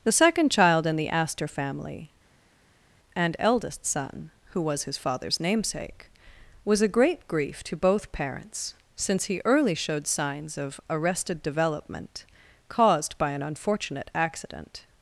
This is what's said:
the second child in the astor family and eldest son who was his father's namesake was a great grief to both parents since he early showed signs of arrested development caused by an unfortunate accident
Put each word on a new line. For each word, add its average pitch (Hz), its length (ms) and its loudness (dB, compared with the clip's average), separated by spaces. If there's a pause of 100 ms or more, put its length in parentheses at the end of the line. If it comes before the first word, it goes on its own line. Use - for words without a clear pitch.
the 220 80 2
second 330 380 6
child 170 380 6
in 160 80 0
the 156 140 -2
astor 160 380 -2
family 147 600 -8 (1040)
and 170 240 0
eldest - 460 0
son - 460 -6 (220)
who 180 100 -2
was 151 220 -2
his 139 120 -8
father's 135 420 -2
namesake 190 680 -4 (580)
was 208 160 2
a 214 80 4
great 254 400 2
grief 147 380 -4
to - 120 -6
both 190 360 2
parents - 640 -8 (200)
since - 280 0
he 185 200 -4
early 254 300 4
showed 151 320 -4
signs 147 500 -4
of 143 320 -8
arrested 165 540 -2
development 151 840 -4 (420)
caused 190 500 4
by 147 140 0
an 143 100 -4
unfortunate 151 720 -4
accident - 680 -6 (180)